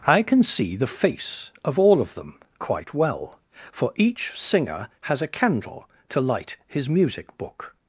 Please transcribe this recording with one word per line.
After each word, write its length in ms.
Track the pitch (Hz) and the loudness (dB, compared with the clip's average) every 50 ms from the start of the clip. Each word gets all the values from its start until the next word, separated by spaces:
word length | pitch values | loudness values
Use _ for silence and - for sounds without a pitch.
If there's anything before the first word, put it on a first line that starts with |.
| - | 6
I 160 | - 151 202 220 | 6 4 4 4
can 180 | - 269 262 | 4 4 4
see 340 | 226 - - - 113 85 90 | 4 4 2 -2 -2 -2 -2
the 120 | 101 127 | -2 -2
face 640 | 123 - - - 180 120 - - - - - - - _ - - | -4 0 0 0 0 0 -2 -8 -8 -8 -10 -12 -16 _ -6 -6
of 140 | 156 135 | -2 0
all 240 | 190 190 208 196 147 | 4 6 6 6 6
of 140 | 101 - - | 2 -2 -6
them 240 | - 73 73 - _ - _ _ | -14 -14 -16 -18 _ -20 _ _
quite 360 | _ - - - 80 - - - | _ -4 -4 -4 -4 -4 -8 -2
well, 460 | 143 160 151 98 69 73 - - _ _ _ _ - - - | -2 0 0 -2 -6 -8 -12 -14 _ _ _ _ -20 -20 -18
for 200 | - - - - - | -4 -2 -2 -2 2
each 340 | - 208 240 240 - - - - - | 2 2 2 2 -2 -10 -10 -8 -6
singer 480 | - - - 185 139 80 78 87 110 - _ _ | -2 0 2 2 2 0 -4 -8 -10 -12 _ _
has 200 | - - 151 131 | -4 -4 -2 -2
a 60 | 156 | -2
candle 640 | - - - 262 233 160 107 - 95 - - - _ _ _ _ | -6 -2 0 2 2 2 0 -2 -6 -16 -16 -20 _ _ _ _
to 140 | _ - 143 | _ -2 0
light 340 | 131 131 120 95 - - - _ _ | 0 0 -2 -2 -4 -10 -16 _ _
his 200 | _ - 151 135 | _ -6 -4 -2
music 500 | 131 156 185 185 139 - - - - _ | 0 2 2 2 2 0 -6 -12 -16 _
book. 380 | - 98 - _ - - - _ _ _ | -12 -12 -12 _ -16 -18 -18 _ _ _